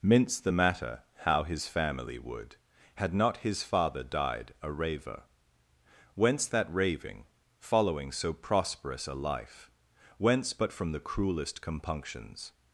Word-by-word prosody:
Mince 125 +4 +7
the 95 - +1
matter 90 0 +2 0.2
how 75 0 +5
his 80 -1 -4
family 70 -8 -2
would, - - -11 0.4
had 85 - -2
not 115 +4 +4
his 105 -3 -1
father - - +1
died 65 - -3
a 75 -1 -5
raver? 80 -1 -4 0.9
Whence 120 +5 +4
that 110 -9 +1
raving, 95 -4 -1 0.3
following 80 -11 +2
so - - -1
prosperous - - -1
a 70 - -6
life? 70 +2 -6 0.5
Whence, 120 +3 +4
but 110 - 0
from 85 -5 -4
the 75 - -5
cruelest 95 -6 -2
compunctions? 80 -2 -7
90 Hz, 130 wpm, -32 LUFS, 75-110 Hz, 0.9 s, Mince